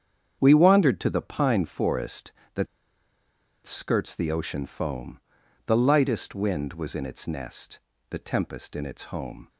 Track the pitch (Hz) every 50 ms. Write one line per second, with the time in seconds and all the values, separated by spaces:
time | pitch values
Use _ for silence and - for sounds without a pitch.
0 | _ _ _ _ _ _ _ _ 135 135 151 151 170 185 196 202 175 143 107 -
1 | - 135 87 87 - _ - - 147 135 120 101 85 - - - 113 87 71 64
2 | 58 57 - - _ - _ _ _ _ _ 98 95 _ _ _ _ _ _ _
3 | _ _ _ _ _ _ _ _ _ _ _ _ _ - - - - - 127 107
4 | 95 - - - 87 76 78 82 80 - - 73 71 - - - 87 76 67 62
5 | 64 67 62 - _ _ _ _ _ _ _ _ _ - 113 117 123 135 147 151
6 | 135 123 117 - - - - 98 101 104 92 76 71 69 73 82 80 71 - 80
7 | 67 67 64 - - 87 78 69 64 57 - - - - - - _ _ _ _
8 | _ _ - - _ - - 110 85 _ 73 - - - - 78 71 69 - -
9 | - - - 82 67 62 57 57 60 _ _